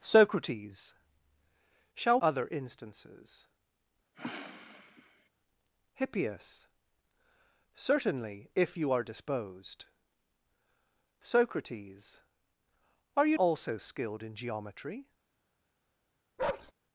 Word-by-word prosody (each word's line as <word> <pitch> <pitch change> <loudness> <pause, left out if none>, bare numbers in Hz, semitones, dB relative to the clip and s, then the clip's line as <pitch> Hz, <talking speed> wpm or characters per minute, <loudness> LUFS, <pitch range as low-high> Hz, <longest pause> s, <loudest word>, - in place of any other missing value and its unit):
SOCRATES: 125 - +5 1.0
Shall 240 +1 +5
other 155 - +3
instances? 125 -8 -11 2.5
HIPPIAS: 265 - -3 1.1
Certainly, 120 - 0
if 180 -3 +3
you 155 -6 0
are 125 -2 +3
disposed. 110 -6 -7 1.4
SOCRATES: 105 - -1 0.9
Are 285 +1 +6
you 310 +1 +5
also 160 - +2
skilled 110 +2 -6
in 110 0 -11
geometry? 115 - -8
125 Hz, 60 wpm, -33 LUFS, -, 2.5 s, Are